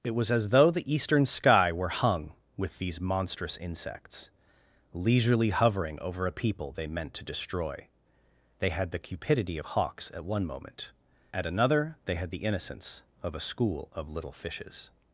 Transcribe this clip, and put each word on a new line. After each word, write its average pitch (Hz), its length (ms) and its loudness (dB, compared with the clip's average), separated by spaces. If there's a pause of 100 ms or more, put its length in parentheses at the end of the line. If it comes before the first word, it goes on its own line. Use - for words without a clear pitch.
It 117 120 -2
was 117 160 2
as 113 180 2
though 139 220 8
the 165 220 -2
eastern 143 340 4
sky 98 440 6
were 87 220 -2
hung 82 400 0 (240)
with 95 220 -4
these 87 200 -4
monstrous 92 560 -2
insects, - 760 -8 (640)
leisurely 113 560 4
hovering 92 480 2
over 90 260 -4
a 90 60 0
people 80 400 -4
they 78 160 -6
meant 80 260 -6
to - 160 -8
destroy. 78 580 -6 (720)
They 95 120 0
had 87 200 -2
the 85 100 -6
cupidity 92 600 -2
of 76 80 -8
hawks - 480 -2
at 85 100 -8
one 98 220 -2
moment. - 460 -10 (420)
At 90 120 -2
another 143 600 2
they 90 100 -2
had 85 140 -6
the 90 160 -6
innocence - 580 -4 (180)
of 80 140 -6
a 78 60 -4
school 95 500 -2
of 78 180 -8
little 78 220 -8
fishes. - 580 -10 (240)